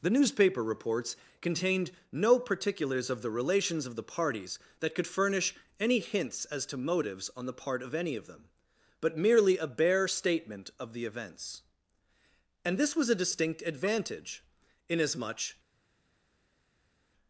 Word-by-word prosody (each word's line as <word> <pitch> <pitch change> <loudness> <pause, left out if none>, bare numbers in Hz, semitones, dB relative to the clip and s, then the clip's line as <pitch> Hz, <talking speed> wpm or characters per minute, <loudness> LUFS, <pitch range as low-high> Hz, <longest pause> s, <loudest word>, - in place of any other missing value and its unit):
The 170 - +2
newspaper 205 - +5
reports 115 +2 -2 0.3
contained 180 +2 +1 0.2
no 240 +4 +6
particulars 190 - -1
of 125 -4 -3
the 120 - -3
relations 160 - +1
of 125 -2 -9
the 115 - -6
parties 115 - -3 0.2
that 160 0 -2
could 180 -2 -1
furnish 190 0 +1 0.2
any 235 +3 +4
hints 205 -3 -3
as 145 -3 -4
to 140 - -7
motives 125 - -2
on 125 - -8
the 130 - -5
part 130 0 -5
of 130 - -11
any 160 -3 -1
of 105 - -9
them, - - -20 0.5
but 160 0 -1
merely 205 0 +7
a 160 - -3
bare 180 +8 +3
statement 170 - -1
of 120 -3 -10
the 120 0 -6
events. 115 -5 -9 1.0
And 175 +2 0
this 295 +1 +3
was 295 -6 +2
a 235 - +6
distinct 160 -4 0
advantage, 195 - -3 0.4
inasmuch 160 -4 -1
165 Hz, 145 wpm, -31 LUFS, 125-190 Hz, 1.0 s, merely